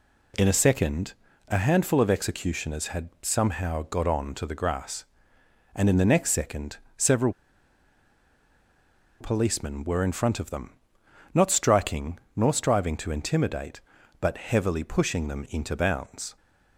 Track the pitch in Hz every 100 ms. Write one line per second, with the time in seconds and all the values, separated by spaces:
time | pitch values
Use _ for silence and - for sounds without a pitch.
0 | _ _ _ - 98 92 139 127 82 76
1 | 98 - _ _ _ 101 107 180 185 151
2 | 104 95 - - 90 80 80 76 - 87
3 | 82 _ - - 110 92 90 80 78 90
4 | 85 76 69 69 73 78 87 67 - -
5 | - _ _ _ _ _ _ - 101 92
6 | 95 165 - - - 76 73 - _ -
7 | - 127 123 - _ _ _ _ _ _
8 | _ _ _ _ _ _ _ _ _ _
9 | _ _ - 110 110 - 78 71 76 87
10 | 92 - 120 110 - 73 - _ _ _
11 | _ - - 160 190 - - 104 - 76
12 | 71 87 _ - 120 - - 110 87 78
13 | - 76 - 160 113 73 71 - _ _
14 | _ _ 90 - - 110 92 82 78 -
15 | - 90 76 71 69 82 73 71 90 69
16 | - - - - _ _ _